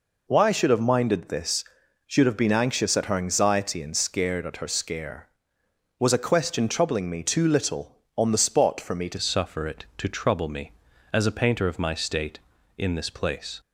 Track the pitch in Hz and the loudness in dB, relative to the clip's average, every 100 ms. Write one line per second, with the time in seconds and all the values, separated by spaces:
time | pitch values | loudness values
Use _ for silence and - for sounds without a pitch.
0 | _ _ _ 135 214 196 156 110 117 127 | _ _ _ 4 4 4 4 4 4 2
1 | 120 98 - 76 - - - _ _ _ | 4 0 -2 -6 -4 -4 -6 _ _ _
2 | _ - 127 104 110 107 127 - 107 101 | _ 4 4 4 2 4 2 0 0 0
3 | - 95 90 - 104 101 98 87 73 82 | 0 -2 0 2 4 4 0 -8 -6 -4
4 | - 98 90 90 80 - 76 - - 82 | -2 -2 -2 -2 -6 -10 -6 -6 -4 -8
5 | 76 64 - _ _ _ _ _ _ _ | -8 -14 -18 _ _ _ _ _ _ _
6 | 123 - - 170 - - 113 - 170 113 | 2 2 2 0 2 -2 -2 0 0 0
7 | 90 85 80 165 165 147 - 73 - _ | -2 -6 -2 0 2 2 0 -6 -10 _
8 | _ - 113 107 - 151 113 - - 90 | _ 0 2 2 2 4 2 0 -8 -6
9 | 87 92 - 98 87 - 78 - - - | -6 -6 -2 -2 -2 -4 -6 -8 -16 -8
10 | 95 - - 87 80 73 71 _ _ _ | -6 -2 -2 0 -2 -6 -10 _ _ _
11 | _ 110 107 - 120 117 92 82 82 80 | _ 0 0 2 0 2 -2 0 -2 -2
12 | - 80 78 - _ _ _ - 92 82 | -4 -4 -4 -10 _ _ _ -6 -4 -2
13 | - - 85 71 - - _ | -6 -6 -6 -6 -10 -14 _